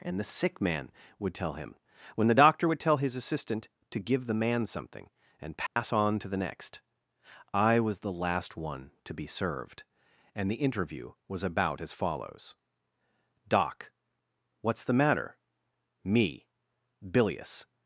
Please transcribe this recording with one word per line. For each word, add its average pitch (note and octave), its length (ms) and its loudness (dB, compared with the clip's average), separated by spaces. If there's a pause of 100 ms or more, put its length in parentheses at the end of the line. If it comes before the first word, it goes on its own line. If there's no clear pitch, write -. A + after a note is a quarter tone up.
and F2+ 180 -4
the G#2 40 -2
sick - 360 -2
man D#2+ 320 0 (280)
would F#2+ 140 -2
tell E2 200 -4
him, C#2+ 220 -10 (400)
when A2 120 4
the A#2 80 6
doctor D#3 320 8
would D#3+ 140 2
tell D#3 180 4
his C3 180 -2
assistant A#2+ 540 -4 (220)
to A#2 80 -4
give B2 300 0
the A2+ 80 0
man A2+ 320 0
something, A#1 420 -10 (320)
and D#2+ 160 -10
pass - 360 -4
on G#2+ 260 2
to G2+ 100 -6
the F#2+ 80 -2
next. - 440 -6 (720)
I A2 260 4
was A2 220 0
the G2+ 120 -6
last F2 440 -2
one C#2+ 340 -8 (140)
to - 100 -10
be D2+ 120 -8
served, D2+ 580 -6 (500)
and G2 160 -2
the A2+ 60 -2
interview F2 560 -4 (160)
was F#2 140 -6
about E2+ 380 0
as D#2+ 120 -8
follows: C#2+ 600 -6 (920)
Doc. - 460 0 (680)
What's A2+ 220 -2
the B2 100 2
matter? B2+ 420 2 (680)
Me F#2+ 420 2 (560)
Bilious. G2 640 0 (200)